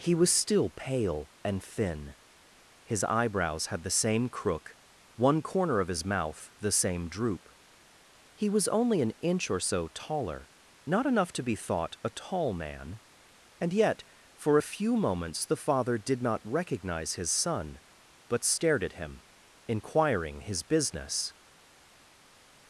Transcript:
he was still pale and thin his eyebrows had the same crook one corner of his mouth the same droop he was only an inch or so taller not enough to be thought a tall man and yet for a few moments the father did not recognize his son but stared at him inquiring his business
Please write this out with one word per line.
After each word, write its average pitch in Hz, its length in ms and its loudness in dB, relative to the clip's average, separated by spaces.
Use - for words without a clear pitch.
he 170 140 4
was 175 160 6
still 170 400 4
pale 98 600 -2
and 98 160 -2
thin 76 540 -4
his 104 200 -2
eyebrows 98 640 0
had 85 160 -6
the 92 120 -2
same 113 340 2
crook - 460 -4
one 143 280 4
corner 170 360 2
of 90 100 2
his 82 140 -2
mouth 90 460 -2
the 104 120 -2
same 87 360 0
droop 92 440 -4
he - 140 -2
was 202 240 2
only 220 300 4
an 110 180 2
inch 180 300 0
or 95 100 0
so 87 300 0
taller 90 600 -6
not 196 200 0
enough 226 280 2
to 139 100 -2
be 120 100 0
thought 87 480 -2
a 113 80 -4
tall 160 440 -4
man 76 480 -8
and 170 140 -2
yet 202 280 2
for 147 200 4
a - 160 4
few 226 240 0
moments 90 520 0
the 143 140 0
father 123 360 2
did 123 240 0
not 117 240 0
recognize 98 680 -4
his 87 180 -2
son 82 480 -2
but 117 160 -2
stared 151 400 2
at - 160 -6
him 71 240 -10
inquiring 104 760 0
his 95 200 -6
business - 720 -2